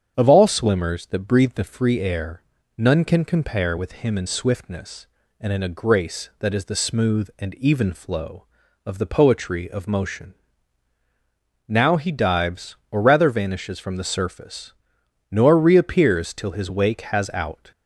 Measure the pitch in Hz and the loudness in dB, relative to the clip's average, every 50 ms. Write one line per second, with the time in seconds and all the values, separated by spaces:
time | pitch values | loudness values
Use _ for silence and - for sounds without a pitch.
0 | _ _ _ - 120 127 143 185 214 202 - - - 107 98 90 87 85 87 87 | _ _ _ 2 6 6 8 8 6 4 2 0 0 0 0 0 0 -2 -4 -6
1 | - _ - 95 98 - 123 127 131 123 _ - 101 - - - 127 120 120 110 | -6 _ -8 -8 -2 2 4 4 4 2 _ -8 -10 -10 -6 -2 -2 0 0 0
2 | 95 95 87 82 78 80 82 - _ _ _ _ _ _ _ - 113 123 143 170 | -2 -4 -4 -4 -6 -8 -12 -16 _ _ _ _ _ _ _ 0 2 4 4 4
3 | 160 - 170 165 160 - - 165 143 - - 104 90 87 85 82 92 - - - | 2 2 0 0 0 0 -2 -2 -2 -2 -2 -2 -2 -2 -2 -4 -6 -8 -10 -8
4 | - 117 107 98 92 - - - - 127 123 - - - 87 80 - - - - | -6 -4 -4 -4 -4 -6 -8 -2 -2 -2 -2 -2 -6 -14 -14 -14 -14 -16 -20 -20
5 | - _ _ _ _ _ _ _ - 101 101 98 98 92 87 - - 113 113 98 | -20 _ _ _ _ _ _ _ -4 -4 -2 -2 -2 -4 -6 -4 2 2 2 2
6 | 85 - - - - - _ _ - 104 98 101 92 - 104 - - - - 113 | 2 -2 -10 -12 -14 -16 _ _ -4 -4 -4 -4 -6 -6 -6 -6 -6 -4 -2 -2
7 | 113 110 107 107 104 - _ _ 101 98 - - 123 143 151 127 113 95 87 - | 0 0 0 -2 -2 -6 _ _ -10 -10 -8 -2 0 0 0 2 -2 -4 -4 -8
8 | - - 90 80 80 80 85 92 _ _ _ _ _ _ _ _ _ 110 98 95 | -10 -8 -8 -8 -8 -10 -14 -18 _ _ _ _ _ _ _ _ _ -12 -6 -6
9 | 107 - - - 151 135 113 - - - 90 87 87 - - 101 87 104 104 98 | -6 -4 2 4 4 4 4 2 -2 -8 -8 -8 -8 -8 -10 -10 -6 -4 -2 -2
10 | 95 - - - - 95 - _ _ _ _ _ _ _ _ _ _ _ _ _ | -2 -4 -8 -14 -16 -20 -20 _ _ _ _ _ _ _ _ _ _ _ _ _
11 | _ _ _ _ _ _ _ _ _ _ _ _ _ - 107 110 127 151 175 165 | _ _ _ _ _ _ _ _ _ _ _ _ _ 0 2 2 4 4 2 0
12 | 139 185 156 120 110 92 90 87 87 87 90 - - - - _ _ _ - 104 | -2 -4 -2 0 0 2 2 0 0 -2 -4 -8 -16 -20 -20 _ _ _ -4 2
13 | 104 123 147 156 170 147 113 113 101 95 95 90 - - 92 - - 98 92 92 | 4 4 6 6 4 2 0 -2 -4 -4 -6 -8 -8 -12 -12 -10 -8 -8 -8 -6
14 | 92 - - - 92 90 - - - - - - - - _ _ _ _ _ _ | -6 -6 -4 -4 -4 -6 -6 -14 -20 -18 -18 -18 -18 -20 _ _ _ _ _ _
15 | _ _ _ _ _ _ 98 107 120 143 165 165 156 165 185 180 170 - - 190 | _ _ _ _ _ _ 2 4 6 6 6 6 6 6 6 6 4 2 0 2
16 | 160 123 92 85 82 - - - - 101 - 104 98 90 92 98 101 107 117 - | 4 4 2 0 -2 -8 -10 -8 -8 -8 -6 -6 -8 -6 -2 0 0 0 0 -4
17 | - - - 104 98 - - 92 80 78 80 _ _ - _ _ _ | -8 -4 -4 -4 -4 -4 -6 -6 -6 -8 -10 _ _ -20 _ _ _